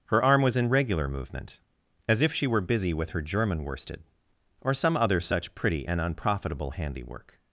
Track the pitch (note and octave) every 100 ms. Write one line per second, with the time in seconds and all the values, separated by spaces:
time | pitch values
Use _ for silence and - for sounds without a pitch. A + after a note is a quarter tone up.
0 | _ A2 C3 C#3 C3+ A#2+ A#2+ C3 B2+ F2
1 | C#2+ C2+ B1+ C2 - - _ _ _ _
2 | - A2 D#3 - C3+ A2+ F2+ A#2 F#2 D#2+
3 | D#2+ E2 D2+ G2 A2 E2 C#2+ C2+ - -
4 | - _ _ _ _ _ C3 C3+ E3 D#3+
5 | A2+ F2+ - F2+ - - G#2+ D#2 C2+ E2+
6 | E2+ - A2 G2+ - C#2+ C#2 D#2+ D2+ C2
7 | A#1+ A#1+ - _ _